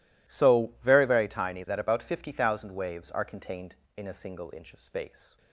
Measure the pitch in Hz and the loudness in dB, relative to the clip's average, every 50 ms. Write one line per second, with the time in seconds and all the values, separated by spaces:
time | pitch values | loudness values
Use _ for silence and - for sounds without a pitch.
0 | _ _ _ _ _ _ - - 147 131 123 120 117 113 - - - 127 135 143 | _ _ _ _ _ _ -2 4 6 6 6 6 4 -2 -8 -6 4 6 6 6
1 | 139 120 127 117 107 101 - 113 95 92 90 92 92 92 101 98 104 110 113 117 | 8 6 4 2 2 0 -4 -4 -4 -4 -6 -8 -6 -6 -4 -2 0 0 0 0
2 | - - 175 - - - - - 123 113 107 104 - 101 95 95 95 90 85 85 | -2 -8 -8 -8 -8 -12 -4 0 0 0 0 -2 -6 -10 -8 -6 -6 -6 -6 -10
3 | 87 - - - 104 - - 98 - - 95 90 92 87 - _ _ _ _ - | -12 -8 -6 -6 -6 -6 -8 -14 -10 -10 -10 -10 -12 -14 -18 _ _ _ _ -12
4 | 101 95 92 - - 98 92 87 87 76 - 73 - - - _ - - - 92 | -12 -12 -12 -12 -12 -12 -12 -10 -12 -12 -14 -16 -18 -20 -20 _ -20 -10 -8 -8
5 | 73 - _ - - - - _ _ _ | -8 -8 _ -20 -20 -20 -20 _ _ _